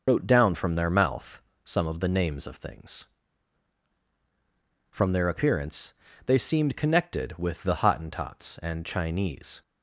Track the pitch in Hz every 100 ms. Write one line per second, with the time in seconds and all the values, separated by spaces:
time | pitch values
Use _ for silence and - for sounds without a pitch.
0 | - 113 101 123 110 85 87 85 85 92
1 | 87 - - - _ _ - - 82 80
2 | 92 92 85 71 - - - 52 - -
3 | - _ _ _ _ _ _ _ _ _
4 | _ _ _ _ _ _ _ _ _ -
5 | 98 92 87 85 147 90 73 - - _
6 | - - - 131 - 160 151 - 151 165
7 | - 78 65 - 85 80 92 82 107 71
8 | 80 - 71 - - - 82 82 80 95
9 | 82 85 98 - - - _ _